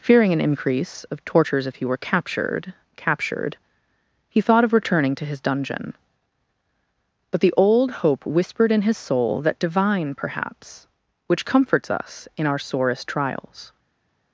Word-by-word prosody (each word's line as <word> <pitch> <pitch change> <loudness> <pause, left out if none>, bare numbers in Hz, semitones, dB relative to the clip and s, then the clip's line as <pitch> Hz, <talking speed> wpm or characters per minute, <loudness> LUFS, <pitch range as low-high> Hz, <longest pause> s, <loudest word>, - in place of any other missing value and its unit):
Fearing 235 -6 +6
an 160 - +1
increase 140 +1 -2
of 145 0 -9
tortures 140 -5 +2
if 130 - -7
he - - -6
were 130 0 -1
captured 185 +3 -3 0.2
captured, - - -2 0.7
he 220 - +3
thought 230 +3 +5
of 240 - +2
returning 170 -11 +2
to 150 - -8
his 145 -2 -7
dungeon. 135 0 -4 1.4
But - - -2
the 185 -2 +5
old 230 +7 +4
hope 145 -6 +2
whispered 185 +8 +1
in 215 -2 +3
his 225 +1 +1
soul 125 -1 -1
that 155 +1 0
divine 180 -3 0
perhaps, - - -8 0.4
which 175 -1 0
comforts 265 0 +2
us - - -6
in 160 - -2
our 140 -1 0
sorest 130 -2 -2
trials. - - -6
165 Hz, 145 wpm, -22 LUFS, 140-210 Hz, 1.4 s, Fearing